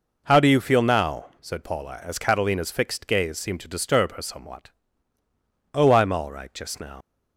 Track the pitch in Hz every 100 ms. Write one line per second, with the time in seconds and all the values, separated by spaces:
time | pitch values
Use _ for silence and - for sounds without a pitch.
0 | _ _ - 143 143 135 - 123 117 117
1 | 82 67 - _ - 82 - 78 69 64
2 | 87 - - 104 101 95 85 - 123 -
3 | - 104 85 78 - 90 82 87 - 131
4 | 92 - - - 64 65 - _ _ _
5 | _ _ _ _ _ _ _ - 147 117
6 | 101 87 73 69 67 - - - 76 67
7 | _ _ _